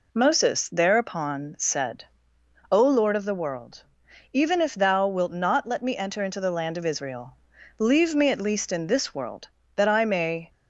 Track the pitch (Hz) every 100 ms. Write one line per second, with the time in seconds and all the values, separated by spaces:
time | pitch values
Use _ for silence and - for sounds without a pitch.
0 | _ 220 262 320 156 - - 170 175 220
1 | 233 170 147 139 147 - - 147 127 -
2 | - _ _ _ _ _ _ 196 269 262
3 | 214 208 202 190 156 131 117 - _ _
4 | _ - _ 262 311 349 311 190 190 190
5 | 196 190 175 175 180 269 233 240 254 226
6 | 196 214 196 196 190 170 165 165 165 151
7 | 139 123 127 - _ - - _ 220 294
8 | 339 294 285 190 202 208 - 175 165 262
9 | - 147 117 101 - _ _ - 202 214
10 | 220 185 165 165 165 _